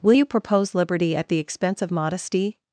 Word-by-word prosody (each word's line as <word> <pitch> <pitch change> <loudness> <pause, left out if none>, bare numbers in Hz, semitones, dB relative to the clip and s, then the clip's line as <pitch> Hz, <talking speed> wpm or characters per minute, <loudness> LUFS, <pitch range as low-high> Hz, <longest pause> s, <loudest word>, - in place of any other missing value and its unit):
Will 215 +2 +8
you 275 +4 +7
propose 205 -5 0
liberty 175 -2 +1
at 160 +1 -3
the 170 -3 +1
expense 185 +5 -3
of 190 -2 -3
modesty?' 185 +5 -2
185 Hz, 200 wpm, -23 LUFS, 170-200 Hz, -, Will